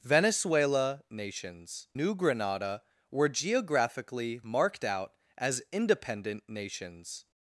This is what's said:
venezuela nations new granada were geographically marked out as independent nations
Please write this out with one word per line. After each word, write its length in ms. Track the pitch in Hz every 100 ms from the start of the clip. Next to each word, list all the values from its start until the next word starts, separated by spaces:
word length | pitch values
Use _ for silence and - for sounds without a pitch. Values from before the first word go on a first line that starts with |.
venezuela 1000 | 123 151 208 208 185 156 143 135 135 139 _
nations 760 | 110 101 - 92 87 85 - - 135
new 180 | 175
granada 680 | 202 175 120 101 98 98 104 _ _ _
were 200 | 135 147
geographically 1120 | 131 170 247 190 143 120 - - 123 117 120
marked 420 | 117 120 190 -
out 300 | 110 95 98 _ _ -
as 240 | 127 123 -
independent 720 | 196 226 196 - 104 104 104 -
nations 800 | 107 98 - 90 85 85 - _ _